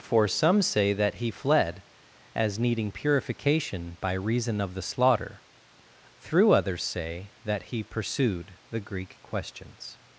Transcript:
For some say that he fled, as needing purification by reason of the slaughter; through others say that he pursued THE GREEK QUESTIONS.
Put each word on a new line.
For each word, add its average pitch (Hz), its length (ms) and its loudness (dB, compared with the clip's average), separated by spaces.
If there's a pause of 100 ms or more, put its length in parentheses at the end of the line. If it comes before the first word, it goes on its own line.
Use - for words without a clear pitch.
For 110 260 4
some 185 340 2
say 101 300 2
that 101 240 2
he 113 160 -2
fled, 104 540 0 (500)
as 107 240 0
needing 113 340 0
purification 127 1080 -2
by 92 120 -2
reason 110 460 0
of 95 140 -2
the 92 80 -4
slaughter; - 640 0 (760)
through 196 340 4
others 92 320 2
say 85 480 -6 (140)
that 107 180 -2
he 113 200 -6
pursued 101 720 -2 (160)
THE 113 80 -4
GREEK 95 420 -8
QUESTIONS. - 760 -10 (180)